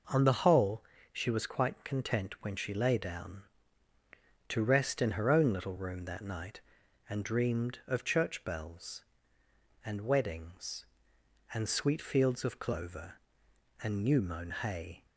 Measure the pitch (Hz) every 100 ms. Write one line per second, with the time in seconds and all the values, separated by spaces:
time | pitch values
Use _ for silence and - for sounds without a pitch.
0 | - 135 135 123 180 156 98 110 _ -
1 | - - - 113 - - 131 - - 135
2 | - 110 98 - 107 98 - 101 127 117
3 | 90 87 87 95 - _ _ _ _ _
4 | _ - _ _ _ 120 110 135 135 -
5 | 117 95 110 156 147 95 98 92 92 90
6 | 90 90 101 90 90 - _ _ _ _
7 | - 104 101 113 120 117 120 - - 127
8 | - 165 165 - - 82 80 85 - -
9 | _ _ _ _ _ _ _ _ 113 104
10 | 107 139 113 80 82 90 - - - _
11 | _ _ _ _ _ 113 110 - 143 147
12 | - 135 131 127 123 - - 82 87 90
13 | 85 - _ _ _ _ _ _ 110 101
14 | 110 143 92 82 85 - 113 90 85 82
15 | _